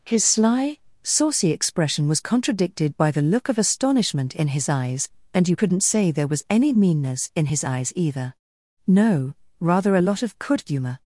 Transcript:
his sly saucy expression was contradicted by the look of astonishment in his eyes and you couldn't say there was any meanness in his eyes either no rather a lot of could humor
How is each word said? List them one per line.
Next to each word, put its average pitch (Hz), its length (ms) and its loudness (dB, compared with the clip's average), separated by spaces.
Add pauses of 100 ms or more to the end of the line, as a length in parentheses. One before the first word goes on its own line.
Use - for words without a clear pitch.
his 226 200 0
sly 247 520 2 (260)
saucy 294 480 0
expression 147 560 -2
was 156 120 0
contradicted 190 800 -2
by 151 140 2
the 147 100 0
look 170 280 0
of 247 80 -2
astonishment 208 760 0
in 151 140 -2
his 139 180 -4
eyes 131 400 -2 (260)
and 180 140 2
you 175 80 2
couldn't 185 300 0
say 208 280 0
there 147 160 -2
was 147 220 -4
any 254 240 2
meanness 151 640 0
in 156 120 0
his 147 180 -4
eyes 127 320 -4
either 135 400 -4 (500)
no 185 480 2 (260)
rather 185 360 2
a 180 60 4
lot 196 220 0
of 226 160 -8
could - 300 -2
humor 131 320 -4 (200)